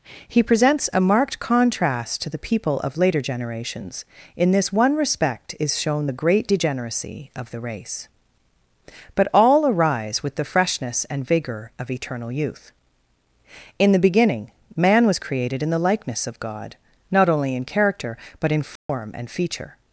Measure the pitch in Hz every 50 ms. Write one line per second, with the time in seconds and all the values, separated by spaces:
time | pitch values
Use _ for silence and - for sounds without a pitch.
0 | _ - - - - - - 240 226 - 233 208 240 262 302 294 - - - 185
1 | 185 185 202 226 277 - - - - - 233 240 247 247 - - 180 147 127 120
2 | 117 - - - - 156 - 151 - - 226 220 - 160 143 - - 135 - 156
3 | 180 185 160 151 127 - 127 120 123 117 117 113 120 - - 120 107 92 - -
4 | - _ _ - - - _ - 175 180 185 196 190 - 196 208 240 269 294 311
5 | 302 - - - 165 139 117 - _ - - - 151 143 - - - 156 147 151
6 | 147 143 127 131 151 165 185 214 - - 202 180 170 156 135 127 120 117 - -
7 | - - 92 - 143 - _ 135 123 - - 117 117 120 110 95 - - - -
8 | - _ _ _ _ _ _ _ _ _ _ _ _ _ _ _ _ - - -
9 | - - _ - 196 - - 196 220 247 277 311 302 277 214 170 165 156 135 117
10 | 110 107 107 - - 143 _ - 147 - - 185 180 180 - - 135 120 120 -
11 | - - 147 139 131 - 165 165 143 - 113 107 110 117 _ - 127 113 131 -
12 | - - 131 117 120 117 123 143 151 120 - - - - _ _ _ _ _ _
13 | _ _ _ _ _ _ _ _ _ _ - - - - _ _ 202 202 196 185
14 | 170 196 170 214 240 214 135 107 104 - _ _ _ _ - 160 170 185 208 233
15 | 240 220 175 - - - 139 127 123 123 135 135 151 156 165 165 170 185 214 214
16 | - 131 113 - - 123 113 _ - 110 107 107 107 110 - _ _ _ _ _
17 | _ _ 185 196 190 170 160 147 139 135 127 127 127 - - 208 208 202 190 -
18 | - 120 113 - - - - - - 151 151 151 143 - - - _ - 143 123
19 | 110 107 - - 120 117 - - 180 170 - - - - - _ _ _